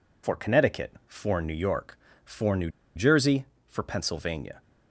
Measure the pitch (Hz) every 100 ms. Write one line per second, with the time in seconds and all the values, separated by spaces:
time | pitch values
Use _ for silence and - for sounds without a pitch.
0 | _ _ - 78 - 127 135 - - -
1 | _ - 104 90 80 80 98 69 - -
2 | _ - - - 107 95 85 - _ 82
3 | 123 156 135 139 131 _ _ - - 98
4 | - 80 82 80 65 - _ _ _